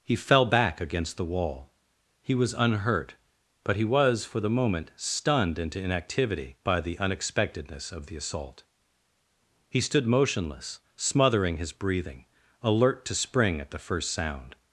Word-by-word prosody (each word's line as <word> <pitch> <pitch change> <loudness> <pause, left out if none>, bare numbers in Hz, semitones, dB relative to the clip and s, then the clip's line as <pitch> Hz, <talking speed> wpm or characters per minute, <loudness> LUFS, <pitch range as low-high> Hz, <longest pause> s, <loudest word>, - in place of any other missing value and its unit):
He 120 - +1
fell 135 +2 +6
back 120 -2 +3
against 85 0 -4
the 95 - -3
wall. 80 -7 -4 0.5
He 135 - -1
was 125 -2 +1
unhurt, 115 -1 +1 0.5
but 105 - +1
he 110 - +1
was 125 -2 +4
for 115 - -5
the 105 0 -1
moment 110 -10 0
stunned 80 -1 +1
into 85 +3 -5
inactivity 90 - -2
by - - +2
the 85 +1 -7
unexpectedness 95 -1 -3
of 70 - -11
the - - -13
assault. - - -8 1.1
He 130 - +1
stood 140 +1 +2
motionless, 100 - 0 0.2
smothering 110 - +3
his 85 -3 -6
breathing, 90 -10 -4 0.4
alert 125 +4 +3
to - - -4
spring 105 - +2
at 70 - -12
the - - -9
first - - -3
sound. 70 -7 -5
100 Hz, 150 wpm, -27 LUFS, 85-120 Hz, 1.1 s, fell